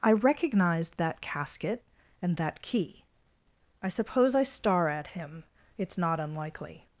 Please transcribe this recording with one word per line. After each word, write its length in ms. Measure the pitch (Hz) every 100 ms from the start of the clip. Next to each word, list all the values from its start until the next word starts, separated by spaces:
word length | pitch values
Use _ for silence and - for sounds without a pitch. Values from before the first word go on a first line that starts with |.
I 100 | 220
recognized 840 | 214 247 294 320 208 180 165 165 -
that 240 | 165 -
casket 640 | - 147 143 - 156 240 _ _ _ _
and 160 | 180 170
that 240 | 156 -
key. 420 | - 233 160 - _ _ _ _ _ _ _ _
I 60 | 190
suppose 460 | - 220 262 262
I 80 | 269
star 460 | 269 - 214 180 160
at 180 | 151 147
him; 360 | 180 147 160 - _ _ -
it's 200 | 180 -
not 220 | 170 160
unlikely. 640 | 151 156 151 - 151 160 _ _